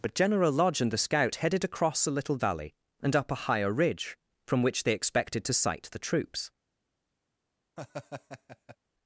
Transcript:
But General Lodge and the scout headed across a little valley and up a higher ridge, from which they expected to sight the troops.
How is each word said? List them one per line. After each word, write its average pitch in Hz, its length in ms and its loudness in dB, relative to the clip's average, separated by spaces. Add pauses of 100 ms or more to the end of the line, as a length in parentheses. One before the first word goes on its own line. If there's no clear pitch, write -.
But - 140 -4
General 185 360 4
Lodge 160 300 2
and 117 100 2
the 107 60 -2
scout 139 380 0
headed 175 280 0
across 170 440 0
a 160 40 0
little 143 240 0
valley 87 380 -2 (300)
and 135 120 2
up 139 140 0
a - 160 -6
higher 104 260 2
ridge, 123 460 0 (300)
from 127 160 2
which - 200 0
they 113 100 2
expected - 520 -2
to 127 80 -2
sight - 380 -2
the - 80 -10
troops. - 520 -4 (2500)